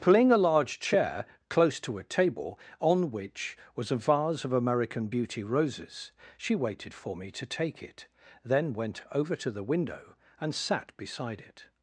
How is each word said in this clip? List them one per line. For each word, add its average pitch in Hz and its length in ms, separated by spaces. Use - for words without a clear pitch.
Pulling 233 300
a 233 60
large 160 420
chair 98 480
close 165 320
to 107 200
a 92 40
table, 104 540
on 175 320
which - 440
was 120 160
a 135 40
vase 151 480
of 131 80
American 120 580
Beauty 113 360
roses, 131 680
she - 180
waited 113 380
for 95 240
me 95 140
to - 140
take - 380
it, - 240
then 143 260
went 110 300
over 151 240
to - 160
the 101 120
window 135 520
and 156 160
sat - 400
beside 113 460
it. - 240